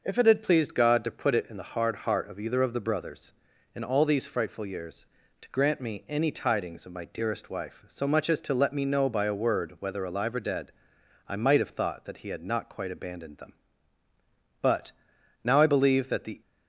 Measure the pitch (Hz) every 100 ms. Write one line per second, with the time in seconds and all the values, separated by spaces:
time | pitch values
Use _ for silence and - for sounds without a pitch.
0 | - 196 226 202 - 165 156 - 117 117
1 | 110 - 147 120 - 104 - 120 113 113
2 | - 101 - 95 107 123 127 117 107 98
3 | 80 71 - _ _ _ _ - 113 135
4 | 151 143 - 127 110 - 101 92 82 -
5 | - _ _ _ - - 143 147 123 104
6 | - 147 160 - 131 110 87 82 92 87
7 | 85 - 113 104 - 92 78 - - -
8 | 139 156 156 160 - 127 131 143 139 139
9 | 135 110 104 101 117 101 82 87 98 98
10 | 92 92 110 120 107 90 73 _ _ _
11 | _ _ - 101 123 143 104 - 90 71
12 | - 95 101 87 90 117 - - 95 85
13 | 90 90 80 73 - _ _ _ _ _
14 | _ _ _ _ _ _ 135 101 - _
15 | _ _ _ _ 117 139 151 143 135 131
16 | 123 110 - 110 _ _